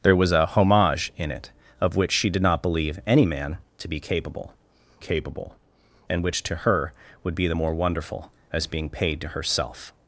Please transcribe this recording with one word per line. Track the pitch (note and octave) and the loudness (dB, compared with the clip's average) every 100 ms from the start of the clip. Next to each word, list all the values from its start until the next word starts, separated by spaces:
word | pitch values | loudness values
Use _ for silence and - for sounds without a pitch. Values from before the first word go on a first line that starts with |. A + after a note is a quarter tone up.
There | G2 | 6
was | F#2 F2+ | 6 4
a | E2+ | 4
homage | D#2+ A2 G2 G#2 F2+ C#2+ - - | 4 4 6 6 4 0 -6 -8
in | D#2+ | -8
it, | B1 - _ - _ | -8 -12 _ -20 _
of | F#2 | 0
which | F#2 F2+ | 2 0
she | - G#2 | 0 0
did | F2+ | 2
not | F#2+ E2 | 2 2
believe | F2+ E2 D2+ D2+ | 0 0 -2 -4
any | - C3+ | 2 4
man | G2 C#2+ C#2+ E2 - _ | 4 0 -6 -8 -12 _
to | E2+ | -8
be | D#2 | -8
capable | - E2+ D#2+ - - _ _ _ _ _ | -2 -4 -4 -10 -14 _ _ _ _ _
capable, | - E2 C#2+ - - - _ _ _ _ _ | -4 -4 -4 -10 -12 -16 _ _ _ _ _
and | F2+ | -2
which | F2 - | -2 -4
to | - | -6
her | D#2+ A#2+ F2+ C#2+ - - - | -2 2 2 -2 -10 -20 -8
would | F2+ | -6
be | E2 F2+ | 0 0
the | |
more | E2 D#2+ | 0 0
wonderful | E2 F2 D#2+ D2+ - - _ _ | 0 0 -2 -6 -12 -12 _ _
as | E2 - | -6 -4
being | D#2+ D#2 | -4 -6
paid | - F2 D#2 | -2 -2 -2
to | D2+ | -6
herself. | - - - C2+ - - _ | -6 -4 -4 -4 -10 -20 _